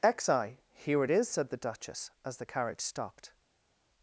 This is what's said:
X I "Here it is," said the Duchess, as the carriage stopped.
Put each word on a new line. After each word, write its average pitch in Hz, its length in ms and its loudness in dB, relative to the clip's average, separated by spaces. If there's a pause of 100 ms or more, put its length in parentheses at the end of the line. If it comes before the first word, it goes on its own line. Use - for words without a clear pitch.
X 226 240 4
I 123 300 2 (140)
"Here 147 320 2
it 135 80 2
is," 208 180 4
said 143 220 -2
the 123 80 -6
Duchess, - 520 -8 (140)
as 131 140 -10
the 117 80 -10
carriage 117 340 -4
stopped. - 540 -8 (680)